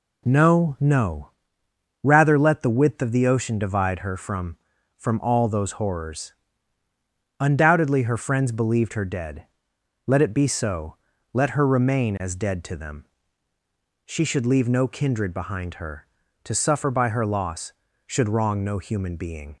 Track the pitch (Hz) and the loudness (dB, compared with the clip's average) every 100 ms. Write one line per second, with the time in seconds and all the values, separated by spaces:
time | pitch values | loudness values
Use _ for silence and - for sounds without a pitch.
0 | _ _ 120 139 165 170 170 135 143 139 | _ _ 0 4 6 4 2 0 2 2
1 | 98 76 73 _ _ _ _ _ _ _ | 0 -4 -14 _ _ _ _ _ _ _
2 | 131 151 156 143 151 156 127 113 147 - | 4 6 6 6 4 2 0 2 2 2
3 | 123 123 127 131 - 110 101 101 92 92 | -2 2 2 2 0 -2 0 0 0 -2
4 | 98 92 - 95 87 80 _ _ _ _ | -6 -8 -6 -6 -6 -10 _ _ _ _
5 | - 113 120 120 117 104 98 - 104 85 | -4 -2 0 0 2 0 -4 -4 -4 -4
6 | 80 78 - _ _ _ _ _ _ _ | -8 -12 -14 _ _ _ _ _ _ _
7 | _ _ _ _ 143 139 160 170 147 143 | _ _ _ _ 2 4 6 4 2 0
8 | 117 117 - 135 131 113 113 117 113 110 | 0 -4 -2 0 0 -2 0 0 0 -4
9 | 95 95 80 71 - _ _ _ _ _ | -6 -6 -8 -12 -18 _ _ _ _ _
10 | - 139 139 113 143 - 110 87 78 - | 0 2 2 2 0 0 -4 -4 -8 -16
11 | _ _ _ 117 139 147 143 131 127 135 | _ _ _ -2 0 2 2 4 2 2
12 | 117 98 92 92 104 92 - 82 76 73 | 0 -2 -6 -4 -4 -4 -6 -10 -10 -14
13 | - _ _ _ _ _ _ _ _ _ | -18 _ _ _ _ _ _ _ _ _
14 | - - 160 147 120 135 120 127 131 - | -10 -4 -2 0 2 2 2 0 0 -2
15 | 143 113 98 90 85 95 90 - 82 76 | -2 0 -2 -4 -8 -8 -8 -10 -12 -12
16 | _ _ _ _ - 110 - 147 143 127 | _ _ _ _ -8 -4 0 0 -2 0
17 | 120 117 107 101 90 82 - _ _ _ | 0 0 -2 -2 -4 -8 -14 _ _ _
18 | _ - 107 110 110 101 101 101 - 107 | _ -2 0 0 0 0 -2 -4 -4 -4
19 | 92 82 87 78 73 71 | -4 -6 -8 -10 -14 -16